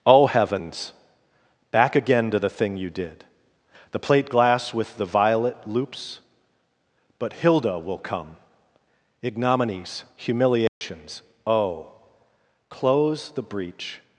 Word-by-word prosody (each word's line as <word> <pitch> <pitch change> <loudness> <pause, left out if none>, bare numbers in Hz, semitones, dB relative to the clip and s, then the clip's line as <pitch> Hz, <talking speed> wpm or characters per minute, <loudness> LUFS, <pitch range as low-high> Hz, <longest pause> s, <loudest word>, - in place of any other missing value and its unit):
Oh, 135 +3 +10
heavens! 95 -10 -1 0.8
Back - - +4
again 120 -5 +3
to 105 - +2
the 100 -1 0
thing 100 -2 -3
you 95 -1 -6
did, 85 -2 -9 0.7
the - - -4
plate 140 -1 +2
glass 120 0 +3
with 115 -1 -4
the 100 - -2
violet 110 +5 +2
loops? 120 +6 -5 1.0
But - - -5
Hilda 160 - +2
will 90 +4 -7
come. 80 -5 -8 0.9
Ignominies, 120 -6 -1
humiliations, 120 -2 -1 0.3
oh! 110 -1 0 0.8
Close 150 +3 +1
the - - -6
breach. 95 -6 -9
115 Hz, 110 wpm, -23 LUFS, 100-130 Hz, 1.0 s, Oh